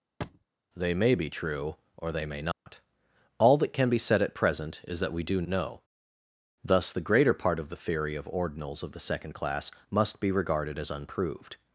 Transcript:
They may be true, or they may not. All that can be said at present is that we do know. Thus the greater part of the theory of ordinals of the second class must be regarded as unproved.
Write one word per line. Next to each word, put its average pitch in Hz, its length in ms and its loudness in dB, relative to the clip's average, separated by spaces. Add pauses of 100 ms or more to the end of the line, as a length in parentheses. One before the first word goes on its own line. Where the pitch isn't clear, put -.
(720)
They 87 200 0
may 110 200 6
be 82 140 0
true, 76 480 -4 (200)
or 82 160 -4
they 78 140 -2
may 73 160 -6
not. - 380 -8 (580)
All 123 200 8
that - 140 0
can 131 180 2
be 120 80 4
said 104 240 4
at - 120 -2
present 76 520 0
is 85 140 -6
that 82 120 -2
we 82 100 -2
do 92 240 0
know. 80 340 -2 (800)
Thus 92 280 4
the 92 100 -4
greater 117 320 4
part 82 260 0
of 76 100 -8
the - 80 -10
theory 76 380 -2
of 73 120 -6
ordinals 78 560 -4
of 76 100 -8
the - 60 -10
second 78 340 -6
class 71 380 -4 (180)
must 101 300 0
be 98 120 0
regarded 76 460 0
as 76 140 -6
unproved. 73 680 -6 (180)